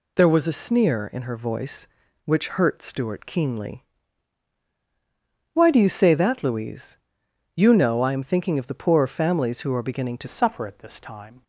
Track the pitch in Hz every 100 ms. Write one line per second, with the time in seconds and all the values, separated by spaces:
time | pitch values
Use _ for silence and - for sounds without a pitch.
0 | _ - 175 156 151 147 - 240 208 113
1 | 104 127 120 117 117 113 123 - - _
2 | _ _ - 156 - - 190 - - -
3 | 117 101 - 180 147 117 104 - _ _
4 | _ _ _ _ _ _ _ _ _ _
5 | _ _ _ _ _ 320 339 277 196 -
6 | 185 156 196 262 135 113 110 110 - -
7 | _ _ _ _ _ - 214 226 123 117
8 | 127 135 131 180 185 147 127 - - 165
9 | 131 - 160 175 120 120 143 127 117 123
10 | 127 120 120 - 233 - 107 - 110 -
11 | - 107 104 127